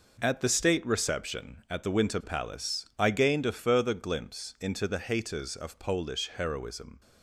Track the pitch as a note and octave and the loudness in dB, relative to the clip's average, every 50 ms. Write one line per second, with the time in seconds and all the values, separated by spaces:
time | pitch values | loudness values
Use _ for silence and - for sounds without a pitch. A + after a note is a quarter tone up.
0 | _ _ _ - A#2+ B2+ C3+ - - B2 - - - E3+ E3+ D#3 - A#2+ A2+ - | _ _ _ 0 0 0 0 2 2 2 2 4 4 4 4 4 2 0 0 2
1 | - - D#2 C2+ - - - A#1 G1+ - A#1+ - - _ F2 F2 - G2 F#2 A2 | 2 0 -2 -2 -4 -6 -8 -8 -8 -12 -16 -18 -10 _ -8 -4 -2 2 4 4
2 | A2 G2 - F#2 - - F2+ C#2+ B1 A1 G1+ - - - - - - - _ - | 4 4 2 -2 -2 -2 -4 -4 -2 -4 -8 -6 -4 -4 -4 -4 -6 -10 _ 2
3 | G#2 G#2+ G#2 A2 C3 C#3 D3 D3+ C3 B2 G2+ - - A#2+ B2 B2 A#2 B2 A2 F2+ | 4 4 6 6 4 4 4 2 0 -2 -2 0 2 4 4 4 4 2 -2 -2
4 | - F2+ F2 D2 A1+ G#1 - - - - - _ F#2 F#2+ F#2+ - G#2 F2+ F#2+ F2 | -2 -2 -2 -2 -2 -8 -12 -12 -12 -12 -10 _ -4 -2 0 0 0 0 0 -4
5 | - - A#2 A#2 A2 - - D2+ C2+ B1+ - - E2 E2 - _ - - F#2+ F2+ | -2 0 -2 -2 0 -2 -4 -4 -4 -6 -8 -8 -8 -10 -10 _ -2 0 0 0
6 | E2 D2 B1+ - - - - - F2 E2 D2 C2+ B1 A#1+ - - - - - - | 0 -2 -4 -4 -6 -6 -4 -2 -2 -2 -2 -2 -4 -8 -10 -10 -12 -14 -16 -20
7 | _ _ _ _ | _ _ _ _